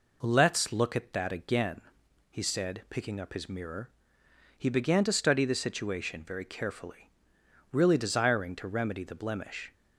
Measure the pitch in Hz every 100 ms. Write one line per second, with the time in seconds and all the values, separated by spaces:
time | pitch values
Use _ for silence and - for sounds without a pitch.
0 | _ _ 117 123 165 - - 107 117 123
1 | - 98 92 90 - 120 104 78 - _
2 | _ _ _ - - - 92 98 - -
3 | 113 101 92 92 - 92 87 85 123 _
4 | _ _ _ _ _ _ 131 123 123 180
5 | 202 202 160 139 131 127 120 - 104 90
6 | - 82 78 95 95 - 107 - 87 -
7 | - _ _ _ _ _ _ 131 175 156
8 | 110 117 123 113 90 87 95 110 113 95
9 | 87 87 107 104 87 - - _ _